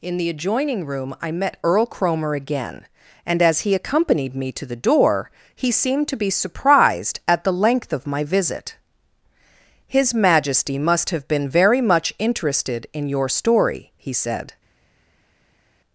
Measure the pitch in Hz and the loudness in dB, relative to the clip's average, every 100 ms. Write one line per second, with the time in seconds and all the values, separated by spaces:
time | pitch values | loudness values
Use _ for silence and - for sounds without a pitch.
0 | 180 180 170 156 175 233 294 226 147 139 | -4 -2 -2 -2 -2 -2 -2 -4 -4 -6
1 | 131 - 160 170 190 - 170 190 233 - | -6 -8 -6 -4 -4 -2 2 2 0 0
2 | 180 160 156 147 139 143 104 64 - _ | -2 0 -2 -4 -2 -4 -4 -10 -18 _
3 | - _ - 175 170 160 208 190 - 302 | -20 _ -4 2 4 2 0 -2 0 0
4 | 339 156 135 131 131 - 127 120 208 302 | 2 0 0 -4 -6 -8 -10 -4 2 4
5 | 151 98 - _ _ _ 247 226 254 269 | 4 2 -4 _ _ _ -2 0 0 -2
6 | 294 226 202 - - - 269 285 135 90 | -2 -2 -2 -2 -6 -2 4 6 4 2
7 | 101 - - 170 190 180 214 254 - 135 | -6 -4 0 0 0 2 2 0 -2 -6
8 | 143 143 147 190 165 - - - _ _ | -4 -4 0 0 -2 -6 -10 -20 _ _
9 | _ _ _ _ _ _ _ _ _ 262 | _ _ _ _ _ _ _ _ _ 0
10 | 269 226 190 160 139 131 - 139 156 170 | 2 2 4 4 2 -2 -2 -2 0 0
11 | - 160 - 147 139 160 190 262 233 170 | 0 -6 -2 -2 2 4 4 4 2 2
12 | - - 226 240 151 135 - 117 - 151 | 0 -4 -2 0 -2 -2 -4 -6 -8 -6
13 | 143 139 131 - 226 233 131 67 - _ | -4 -2 -2 0 2 4 2 -2 -12 _
14 | - 123 120 113 - - _ _ _ _ | -6 -4 -4 -6 -8 -18 _ _ _ _
15 | _ _ _ _ _ _ _ _ _ | _ _ _ _ _ _ _ _ _